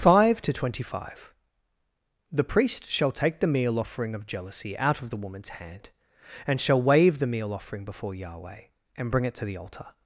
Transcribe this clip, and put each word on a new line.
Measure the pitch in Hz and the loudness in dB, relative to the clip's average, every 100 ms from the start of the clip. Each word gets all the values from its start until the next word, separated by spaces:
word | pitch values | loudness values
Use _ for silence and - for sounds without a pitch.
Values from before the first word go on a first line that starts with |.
| 185 | 8
Five | 190 220 220 | 8 6 2
to | - | -2
twenty | 135 127 127 - 95 | -2 -4 -4 -8 -8
five | - - - _ _ _ _ _ _ _ _ _ _ | -10 -16 -20 _ _ _ _ _ _ _ _ _ _
The | 143 | -4
priest | 143 202 254 - - | 2 2 2 -2 -4
shall | - 139 | 0 0
take | - 156 160 | 2 -2 2
the | |
meal | 180 135 123 113 | 0 2 2 0
offering | 110 - 113 | -4 -6 -6
of | 110 | -6
jealousy | 107 101 90 - 104 95 | -8 -10 -6 -8 -6 -2
out | 139 147 | 0 0
of | 123 | -4
the | 107 | -8
woman's | 101 95 - | -8 -10 -12
hand, | - 85 90 - _ _ _ - - - | -12 -14 -16 -20 _ _ _ -20 -10 -2
and | 135 | 0
shall | - 131 | 4 4
wave | 127 147 180 143 | 6 8 6 4
the | 131 | -2
meal | 113 107 | -2 -4
offering | 101 - 104 | -6 -8 -10
before | 101 - 104 | -10 -8 -8
Yahweh, | 95 90 82 90 92 - _ _ - | -6 -10 -12 -14 -16 -20 _ _ -8
and | 120 | 0
bring | 127 | 0
it | 123 | 0
to | - | -4
the | 104 92 | -6 -6
altar. | 90 - - _ | -10 -14 -18 _